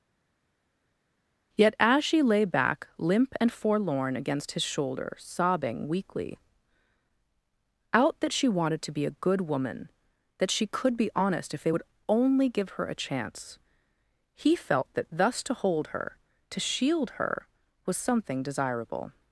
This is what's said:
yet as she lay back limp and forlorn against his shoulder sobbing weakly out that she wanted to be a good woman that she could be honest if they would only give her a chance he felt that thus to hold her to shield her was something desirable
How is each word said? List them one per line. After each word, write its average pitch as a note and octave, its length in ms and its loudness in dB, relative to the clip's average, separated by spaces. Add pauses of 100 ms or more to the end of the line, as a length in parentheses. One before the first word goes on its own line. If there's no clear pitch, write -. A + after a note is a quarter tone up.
(1600)
yet G#3 220 6
as B3+ 260 6
she D#4+ 180 4
lay G#3+ 220 4
back C#3+ 440 0 (100)
limp G3+ 420 2
and A#3 120 2
forlorn D3 640 0
against C#3 360 -4
his E3 120 -4
shoulder - 540 -4
sobbing D#3 680 -2
weakly - 500 -6 (1600)
out B3+ 280 4
that D4+ 100 -2
she - 160 0
wanted E3 340 0
to - 80 -8
be D3 140 -2
a D3 60 0
good F#3+ 320 0
woman C3+ 500 -4 (460)
that F#3+ 120 0
she - 160 0
could B3 300 -2
be A#3 180 0
honest F#3 400 0
if D#3 120 -10
they E3 80 2
would E3+ 120 0 (240)
only C4 440 4
give G3 220 -4
her - 120 -6
a - 100 -6
chance - 640 -8 (760)
he D4+ 200 2
felt - 380 0
that - 180 -4
thus F#3 320 0
to - 120 -6
hold E3 340 0
her - 300 -8 (320)
to - 100 -8
shield C#4+ 520 -2
her - 360 -6 (380)
was F3+ 100 -2
something C#3+ 480 -2
desirable C3 680 -4 (200)